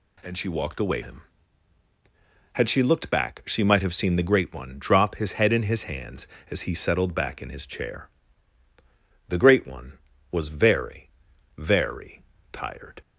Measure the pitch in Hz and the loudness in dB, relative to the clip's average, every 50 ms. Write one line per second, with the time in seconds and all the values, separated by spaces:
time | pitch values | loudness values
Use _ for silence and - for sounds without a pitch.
0 | _ _ _ - - 90 90 - - 95 82 76 71 76 - - 107 95 78 60 | _ _ _ -16 -14 -10 -8 -6 -6 -4 -4 -4 -4 -4 -4 -4 -2 -2 -2 -4
1 | - 58 60 64 - _ _ _ _ _ _ _ _ _ _ _ _ _ _ _ | -4 -10 -16 -18 -20 _ _ _ _ _ _ _ _ _ _ _ _ _ _ _
2 | _ _ _ _ _ _ _ _ _ _ _ - 117 107 - 139 123 127 - - | _ _ _ _ _ _ _ _ _ _ _ 0 2 2 4 2 4 2 2 0
3 | - - - 71 62 60 - - - - - - 104 101 104 95 95 90 85 - | 0 -4 -2 -2 -2 -4 -8 -12 -4 -2 0 2 4 4 4 4 4 2 0 2
4 | - 95 87 87 90 87 101 98 90 - - - 67 65 67 69 - - 101 95 | 2 2 2 0 2 2 2 2 2 -2 -8 -12 -12 -10 -12 -10 2 4 6 6
5 | 101 107 - - 107 98 - - 110 107 113 117 110 101 117 110 - - 73 65 | 6 2 0 -2 -2 -2 0 2 2 4 4 2 2 0 0 0 -2 -4 -8 -10
6 | 60 57 64 67 - _ - - - - - - - - 87 - - 95 87 90 | -10 -12 -12 -12 -12 _ -16 -20 -12 -6 -4 -4 -2 -2 -2 0 0 0 2 0
7 | 92 90 80 85 71 65 65 - 67 64 71 69 - - - - 67 55 - - | 0 -2 -2 -4 -4 -4 -6 -10 -12 -10 -10 -10 -10 -10 -8 -8 -8 -8 -8 -12
8 | - _ _ _ _ _ _ _ _ _ _ _ _ _ _ _ _ _ _ _ | -16 _ _ _ _ _ _ _ _ _ _ _ _ _ _ _ _ _ _ _
9 | _ _ _ _ _ - 90 87 110 135 135 - - 67 65 62 60 65 67 _ | _ _ _ _ _ -4 0 6 8 8 8 6 2 -8 -16 -14 -16 -18 -20 _
10 | _ _ _ _ _ _ - 85 78 73 78 73 110 113 95 67 62 - - - | _ _ _ _ _ _ -4 -4 -4 -4 -2 2 4 4 4 2 -2 -8 -12 -20
11 | - _ _ _ _ _ _ _ _ _ _ - 80 80 101 92 69 58 62 - | -20 _ _ _ _ _ _ _ _ _ _ -10 0 2 2 2 2 -2 -6 -12
12 | - - - - _ _ _ _ _ _ - - - 52 - - - - - - | -14 -18 -20 -20 _ _ _ _ _ _ -12 -10 -10 -10 -10 -12 -18 -20 -20 -20
13 | _ _ _ | _ _ _